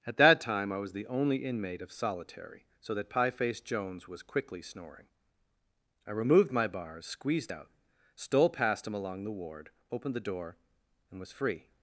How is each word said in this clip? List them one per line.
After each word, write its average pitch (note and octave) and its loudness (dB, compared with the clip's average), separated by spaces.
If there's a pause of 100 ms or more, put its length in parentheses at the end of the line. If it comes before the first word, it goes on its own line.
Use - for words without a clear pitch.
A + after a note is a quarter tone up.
At A#2 -6
that D#3 10
time G2+ 0
I G2 0
was G2 -4
the G2+ -6
only C3+ 0
inmate G2+ -4
of F2+ -12
solitary, F2 -8 (140)
so - -6
that G2+ -4
Pie B2+ 2
Face A#2+ -2
Jones F#2+ -6
was F2 -12
quickly - -6
snoring. E2 -16 (1000)
I G#2 -8
removed C3+ 6
my A#2 2
bars, E2 -10
squeezed C#3+ -4
out, D#2+ -10 (460)
stole D3+ 4
past A2+ 0
him G#2+ -4
along F#2+ -6
the G#2+ -4
ward, D#2+ -10 (200)
opened B2 -4
the A#2 -2
door F2+ -6 (540)
and F#2+ -14
was F#2 -12
free G#2+ -4 (140)